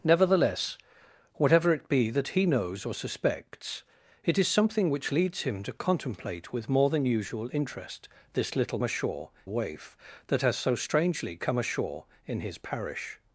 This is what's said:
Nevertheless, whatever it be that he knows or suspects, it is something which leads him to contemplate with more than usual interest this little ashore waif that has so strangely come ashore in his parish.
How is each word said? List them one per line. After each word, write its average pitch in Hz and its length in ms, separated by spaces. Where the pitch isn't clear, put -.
Nevertheless, 170 760
whatever 160 360
it 156 160
be 123 220
that 135 200
he 190 180
knows 101 400
or 113 60
suspects, - 880
it 170 160
is 190 80
something 214 420
which 143 220
leads 175 320
him 101 180
to 113 120
contemplate 107 760
with 117 180
more 135 200
than 147 160
usual 113 480
interest - 560
this - 220
little 120 260
ashore 92 480
waif 98 500
that 135 160
has 123 140
so 127 180
strangely 151 640
come 127 200
ashore 87 480
in 120 140
his 101 180
parish. - 640